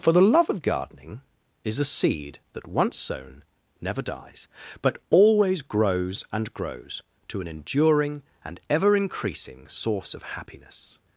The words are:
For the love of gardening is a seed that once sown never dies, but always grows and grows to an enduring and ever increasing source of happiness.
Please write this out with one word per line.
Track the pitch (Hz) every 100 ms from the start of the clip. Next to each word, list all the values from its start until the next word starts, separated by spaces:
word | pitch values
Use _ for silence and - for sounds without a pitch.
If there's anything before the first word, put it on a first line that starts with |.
For | -
the | 170
love | 196 302 339
of | 214
gardening | 104 73 67 - 78 117 _ _ _ _
is | 110 113
a |
seed | 143 - 160 82 71 - _
that | - -
once | 101 202 -
sown | - 71 65 67 _ _ _ _
never | 92 117
dies, | 120 67 - - - - - -
but | 135 - _
always | 170 214 214 190 185
grows | 135 107 107 92 90 95 -
and | 107 110
grows | - 82 62 67 - _ _ -
to | 101
an | 85
enduring | 78 78 139 160 151 147 147 _ _
and | - 85 _
ever | 156 196
increasing | 202 196 - 104 80 - 65 65
source | - 113 104 -
of | 85
happiness. | - - - 71 - - - - _